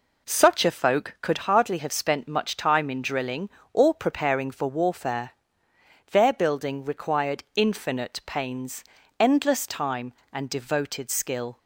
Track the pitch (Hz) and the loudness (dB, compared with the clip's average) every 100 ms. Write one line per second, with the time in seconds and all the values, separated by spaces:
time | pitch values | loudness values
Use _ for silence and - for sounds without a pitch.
0 | _ _ - - 320 - 214 - 131 139 | _ _ -6 6 6 6 0 2 2 2
1 | - - - 160 - 208 233 175 143 - | -4 -10 -4 -2 4 2 4 -4 -4 -4
2 | - 147 135 151 - - 156 151 147 131 | 0 -2 -2 -4 -4 -2 2 2 0 -6
3 | 127 135 127 131 196 - _ - 294 311 | -4 -4 -4 -6 -8 -12 _ 4 4 4
4 | 165 - 147 135 135 123 139 143 180 175 | -4 -2 0 0 -2 -4 -4 0 -2 -2
5 | 135 120 120 _ _ _ _ _ _ _ | -4 -4 -8 _ _ _ _ _ _ _
6 | _ 202 240 - 165 143 143 139 135 147 | _ 4 4 4 0 0 -4 -6 -6 -6
7 | - 147 143 143 _ - 214 202 - 127 | -2 -2 0 -6 _ 0 2 0 -4 -4
8 | 120 - - 147 131 127 127 - - _ | -6 -10 -6 -6 -4 -6 -8 -12 -18 _
9 | _ _ 240 285 277 254 - - 139 127 | _ _ 4 4 4 0 -2 -4 -4 -4
10 | 123 _ _ 135 139 139 120 147 143 - | -8 _ _ -8 -6 -6 -2 -2 -2 -8
11 | 123 - - 123 120 120 | -6 -6 -4 -6 -6 -10